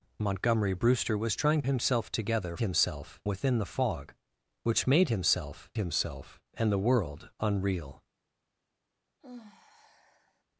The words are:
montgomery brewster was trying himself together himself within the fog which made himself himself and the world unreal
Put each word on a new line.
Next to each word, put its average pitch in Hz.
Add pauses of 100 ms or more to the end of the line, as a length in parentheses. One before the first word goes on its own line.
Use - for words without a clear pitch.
(180)
montgomery 104
brewster 117
was 110
trying 151
himself 123
together 101
himself 90
within 120
the 101
fog 90 (500)
which -
made 147
himself 87
himself 80 (140)
and 110
the 98
world 95
unreal 95 (2500)